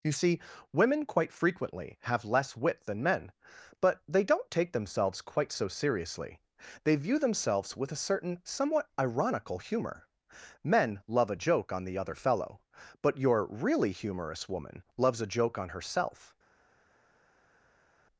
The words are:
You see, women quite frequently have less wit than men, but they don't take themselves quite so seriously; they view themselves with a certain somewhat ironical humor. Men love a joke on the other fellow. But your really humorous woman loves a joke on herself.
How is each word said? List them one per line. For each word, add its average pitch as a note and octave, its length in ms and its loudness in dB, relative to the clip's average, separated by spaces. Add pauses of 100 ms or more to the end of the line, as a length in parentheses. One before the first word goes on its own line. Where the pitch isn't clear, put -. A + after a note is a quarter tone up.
You D#3 80 2
see, F3 300 2 (320)
women C4 320 4
quite - 260 0
frequently - 680 -2
have A#2 240 0
less B2+ 320 0
wit B2+ 280 -2
than G#2 180 -4
men, C#3+ 300 -2 (480)
but F#3 260 4
they F#3+ 160 4
don't D#4 260 2
take F3 240 0
themselves G2+ 480 0
quite - 300 -2
so - 160 -2
seriously; F#2 760 -4 (440)
they D#3 100 6
view F3 240 0
themselves B2+ 580 0
with C3+ 140 -4
a D3+ 100 -6
certain F3+ 420 -2
somewhat D4 540 0
ironical B2+ 600 0
humor. - 480 -6 (560)
Men C3+ 420 2
love A#2 240 2
a G2+ 60 -2
joke A#2 400 0
on F#2 100 -4
the F#2 140 -4
other F#2 180 -4
fellow. - 480 -2 (380)
But C#3+ 160 2
your A#2+ 280 4
really D3+ 460 0
humorous F2 560 -6
woman F2 360 -8 (120)
loves A#2+ 240 2
a G2+ 120 -4
joke A#2 260 2
on F#2 100 -6
herself. - 680 -4 (1900)